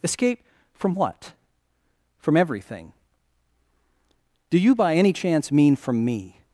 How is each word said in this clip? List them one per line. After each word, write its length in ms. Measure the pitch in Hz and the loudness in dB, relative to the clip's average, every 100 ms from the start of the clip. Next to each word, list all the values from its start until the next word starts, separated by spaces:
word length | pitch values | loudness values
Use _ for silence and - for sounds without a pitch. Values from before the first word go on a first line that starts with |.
"Escape 400 | 170 - 247 240 _ _ _ | -6 -2 -2 -4 _ _ _
from 220 | _ 190 | _ -4
what?" 400 | 185 131 - - _ _ _ _ _ _ _ _ _ | -2 -4 -6 -20 _ _ _ _ _ _ _ _ _
"From 200 | - 160 | 0 0
everything." 560 | 175 107 - 101 80 _ _ _ _ _ _ _ _ _ _ _ _ _ _ _ _ | 0 -6 -12 -18 -18 _ _ _ _ _ _ _ _ _ _ _ _ _ _ _ _
"Do 80 | 170 | 2
you 180 | 208 240 | 2 2
by 200 | 185 160 | 2 4
any 180 | 196 | 2
chance 380 | 175 180 160 - | 0 -2 -2 0
mean 240 | 143 147 139 | 2 4 2
from 280 | - 117 | -2 -2
me?" 380 | 117 113 92 _ _ | -2 -6 -10 _ _